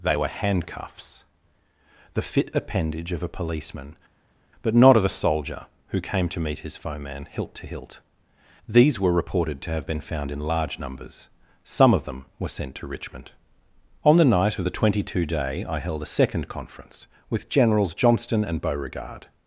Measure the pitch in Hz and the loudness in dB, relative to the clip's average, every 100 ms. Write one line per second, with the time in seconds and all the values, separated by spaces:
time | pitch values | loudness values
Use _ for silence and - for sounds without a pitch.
0 | 87 76 73 - 101 95 - - - - | 0 0 -2 -2 0 0 -2 -10 -14 -12
1 | - - _ _ _ _ _ _ _ _ | -12 -12 _ _ _ _ _ _ _ _
2 | _ - - 135 - 147 - 101 80 80 | _ -6 0 0 0 -4 -2 -2 0 -4
3 | 85 85 85 - 82 80 - - 69 - | -6 -4 -4 -4 -4 -4 -6 -10 -14 -18
4 | _ _ _ _ _ _ 117 117 131 120 | _ _ _ _ _ _ 2 8 8 8
5 | 98 - 87 78 76 71 - _ _ 95 | 4 2 0 0 -4 -10 -14 _ _ -4
6 | - 98 90 - 78 76 80 - 82 76 | -2 -2 0 -2 -4 -6 -8 -8 -8 -8
7 | 71 69 71 - 90 - 76 80 64 - | -10 -12 -10 -8 -8 -10 -10 -12 -12 -20
8 | _ _ _ _ _ _ - 110 143 110 | _ _ _ _ _ _ 4 6 6 4
9 | 92 87 - 92 78 71 - 80 73 78 | 2 2 2 -2 -2 -4 -4 -4 -2 -6
10 | - 76 71 71 76 82 78 - 67 65 | -4 -6 -4 -4 -2 -2 -2 -6 -10 -10
11 | 57 - - _ _ _ - - 131 90 | -12 -14 -16 _ _ _ -10 4 6 6
12 | 69 65 - _ 90 - 69 - 69 69 | -2 -12 -16 _ -6 -4 -6 -8 -10 -10
13 | - 69 - _ _ _ _ _ _ - | -10 -14 -18 _ _ _ _ _ _ 0
14 | 151 170 147 95 101 - 90 - 110 101 | 4 6 6 6 4 2 -4 2 2 2
15 | 87 95 78 80 67 73 92 78 82 78 | -2 -2 -2 -2 -4 -6 -6 -6 -4 -6
16 | 78 - 131 90 - 76 - - - - | -2 2 2 0 -6 -10 -12 -16 -14 -14
17 | - _ _ 110 - 143 117 107 95 - | -14 _ _ -6 0 4 4 4 2 2
18 | 123 120 - 110 92 80 80 73 67 65 | 4 4 2 0 0 -2 -2 -4 -6 -8
19 | 60 58 - _ | -10 -12 -18 _